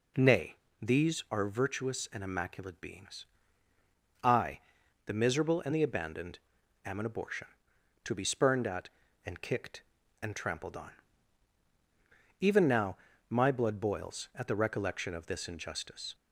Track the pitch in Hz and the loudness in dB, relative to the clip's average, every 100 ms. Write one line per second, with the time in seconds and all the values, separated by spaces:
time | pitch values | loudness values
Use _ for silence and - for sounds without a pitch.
0 | _ - 131 104 76 - _ _ 110 131 | _ 4 6 6 2 -14 _ _ 2 4
1 | 160 160 - 107 101 104 135 - 131 127 | 4 -2 -4 -2 -2 0 0 0 -6 -6
2 | - 110 98 95 87 - 95 85 87 87 | -8 -8 -4 -4 -4 -8 -14 -12 -14 -14
3 | 101 - - _ _ _ _ _ _ _ | -18 -20 -20 _ _ _ _ _ _ _
4 | _ _ 123 120 80 69 _ _ _ _ | _ _ 4 4 2 -8 _ _ _ _
5 | - 107 120 135 156 165 139 160 147 107 | -6 2 2 2 0 0 0 0 0 0
6 | 80 82 87 - _ _ _ _ 101 98 | -4 -8 -10 -12 _ _ _ _ -8 -6
7 | 113 107 - - - _ _ _ _ _ | -4 -6 -8 -10 -12 _ _ _ _ _
8 | - 110 95 - 139 131 110 90 - _ | -6 -4 -2 4 4 4 0 -4 -10 _
9 | _ _ - 87 - 123 - - _ _ | _ _ -12 -10 -4 -4 -4 -18 _ _
10 | _ _ 107 101 - 80 87 85 78 - | _ _ -10 -6 -6 -6 -8 -10 -14 -20
11 | _ _ _ _ _ _ _ _ _ _ | _ _ _ _ _ _ _ _ _ _
12 | _ _ _ _ 190 202 165 117 101 - | _ _ _ _ 4 6 6 6 2 -6
13 | - _ _ 117 131 127 113 104 104 87 | -18 _ _ 4 4 4 0 0 -2 -2
14 | 90 - - - 127 104 110 110 98 - | -6 -12 -14 -10 -4 0 0 0 -4 -4
15 | - 85 82 87 - 85 - 85 - - | -8 -8 -6 -6 -6 -10 -8 -10 -10 -12
16 | - - _ | -14 -14 _